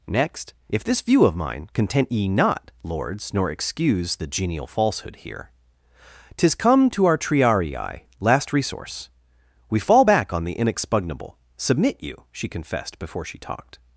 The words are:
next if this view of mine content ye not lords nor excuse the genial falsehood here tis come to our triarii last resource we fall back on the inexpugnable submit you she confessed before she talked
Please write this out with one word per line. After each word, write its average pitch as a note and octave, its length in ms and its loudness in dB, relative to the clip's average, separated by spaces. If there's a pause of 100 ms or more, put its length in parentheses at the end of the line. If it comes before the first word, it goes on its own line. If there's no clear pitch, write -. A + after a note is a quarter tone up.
next - 460 -4 (160)
if - 140 -2
this B3 180 -2
view B3 240 6
of E2+ 100 2
mine D2+ 380 -6
content A#2+ 380 0
ye G#2 160 0
not B2 440 0 (120)
lords E2 500 -8
nor F#2+ 180 0
excuse F#2+ 640 -2
the D#2+ 120 -8
genial D#2+ 400 -4
falsehood - 500 -4
here - 340 -14 (880)
tis E3 180 2
come C4 340 4
to G3 160 2
our E3 120 4
triarii F#2 840 0 (180)
last B2 340 2
resource - 560 -6 (600)
we A2 100 0
fall A#3 260 6
back G3+ 300 4
on E2+ 120 -2
the E2+ 120 -4
inexpugnable G2+ 800 -2 (220)
submit D#3 460 0
you C2+ 300 -12
she - 160 -8
confessed - 520 -8
before E2 240 -8
she - 140 -14
talked - 420 -12 (160)